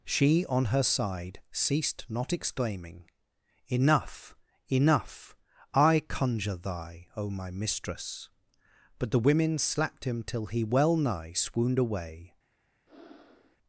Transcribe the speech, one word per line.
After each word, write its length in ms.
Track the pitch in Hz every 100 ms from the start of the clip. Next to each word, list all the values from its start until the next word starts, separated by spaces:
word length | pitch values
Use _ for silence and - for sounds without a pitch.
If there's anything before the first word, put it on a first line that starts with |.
She 420 | - - 143 165 180
on 180 | 131
her 180 | 120 135
side 580 | 131 - 104 92 87 95 _
ceased 540 | - - 147 - - -
not 240 | 113 127
exclaiming, 760 | 175 - - 120 95 85 85 - _ _ _ _ _ _
"Enough, 680 | 127 139 151 - - - - _ _ _
enough, 640 | 131 147 147 - - - - _ _ -
I 280 | 135 156 160
conjure 560 | 160 - 131 113 104 92
thy, 500 | 95 87 82 85 87
O 140 | - 104
my 220 | 98 92
mistress!"; 760 | 92 107 - - 85 - - - _ _ _ _ _ _ _
but 120 | 117
the 80 | 123
women 380 | 120 156 160 156
slapped 480 | - - 156 _
him 180 | 131 117
till 240 | 107 120 107
he 160 | 117
well 320 | 110 127 156
nigh 380 | 165 139 90 80
swooned 460 | 90 - 117 123 127
away. 540 | 120 101 82 82 87 _ _ _ _ _ _ - - - - _ _ _